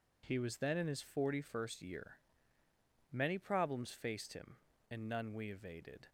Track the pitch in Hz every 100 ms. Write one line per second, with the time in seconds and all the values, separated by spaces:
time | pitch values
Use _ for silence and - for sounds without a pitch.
0 | _ _ - 127 120 - 139 170 165 135
1 | - - 139 143 143 117 113 - 90 82
2 | - - _ _ _ _ _ _ _ _
3 | _ 127 143 190 - 196 165 131 120 -
4 | 117 110 - - - - - _ _ 117
5 | 110 117 113 107 107 98 101 82 78 65
6 | -